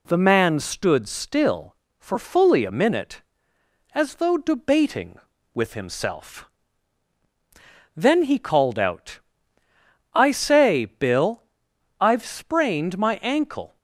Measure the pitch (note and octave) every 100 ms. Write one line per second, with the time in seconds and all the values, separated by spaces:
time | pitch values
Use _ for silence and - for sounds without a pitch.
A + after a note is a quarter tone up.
0 | - E3+ F#3+ G3 F3+ D3+ - - F#3 C#3
1 | G#2 - - C#4+ D4+ F2 D2+ _ _ _
2 | - B3 - F4 F#4+ G3 G2 G#2 A3 A#2+
3 | - - _ _ _ _ _ _ _ D4
4 | D4+ - E4+ F4 - C#4 - D4+ D4 -
5 | F2 - _ _ _ A#2 A2+ A2 F#2 -
6 | G#2 D#2+ - - - _ _ _ _ _
7 | _ _ _ _ _ _ - _ _ -
8 | A3 F4 C#4 C#4+ - D3+ C3 G#2+ F#2+ E2+
9 | - - _ _ _ _ _ _ _ _
10 | _ - C4+ B3+ - D4 C4 D3 G#2+ _
11 | C3 B2 F3 A#3 _ _ _ _ _ _
12 | G#3 A#3 - - - D#4+ C#4+ D#3 F3 F#3+
13 | G#3+ A3 - D4 D4+ - E2+ _